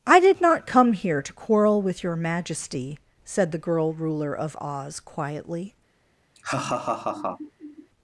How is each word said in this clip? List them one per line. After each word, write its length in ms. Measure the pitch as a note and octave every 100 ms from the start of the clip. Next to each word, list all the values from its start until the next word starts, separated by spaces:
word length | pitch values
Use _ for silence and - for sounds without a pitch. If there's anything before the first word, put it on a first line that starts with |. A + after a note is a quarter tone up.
| -
"I 120 | F4+
did 220 | F#4 F#4
not 240 | E4+ D#4+
come 280 | - B3+ B3
here 280 | G3 F#3 D3
to 120 | -
quarrel 500 | - - G#3+ G#3 G#3
with 180 | F#3+ F3
your 140 | F3+
Majesty," 840 | E3 E3 E3+ E3+ D#3+ - C#3 C3 D3 _ _
said 280 | - - F3
the 80 | E3
girl 340 | E3+ E3 D#3+
Ruler 400 | D#3+ D#3+ D3+ D3
of 240 | - D#3 -
Oz, 400 | D3 C#3 C#3 -
quietly. 760 | - - D3 D3+ - E3+ G3 _ _ _ _ _ _ _ - B2+ - B2 B2 G#2+ - - F#2+ F2+ D4+ _ - - - _